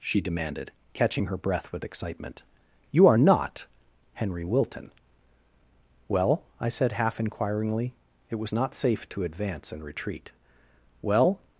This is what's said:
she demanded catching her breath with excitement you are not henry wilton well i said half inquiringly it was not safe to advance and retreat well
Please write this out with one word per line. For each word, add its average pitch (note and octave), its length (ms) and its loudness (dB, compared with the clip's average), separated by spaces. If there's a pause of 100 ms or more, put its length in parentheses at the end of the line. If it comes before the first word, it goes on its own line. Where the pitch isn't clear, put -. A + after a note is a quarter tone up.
she - 180 0
demanded D#2+ 520 -4 (220)
catching A2 340 0
her F2+ 120 -4
breath - 340 -2
with E2 120 -8
excitement - 580 -8 (480)
you F3+ 160 6
are A2+ 120 8
not A#2+ 500 4 (480)
henry F2+ 300 -4
wilton G2 480 -2 (1160)
well G2+ 360 2 (160)
i A#2 100 0
said A#2+ 240 0
half A2+ 260 -2
inquiringly A2 720 -2 (380)
it A#2 60 -4
was A2 180 -4
not B2 240 -2
safe - 340 0
to G2 140 -4
advance F2 480 -6
and D#2+ 100 -10
retreat D2+ 500 -10 (680)
well B2+ 380 2 (200)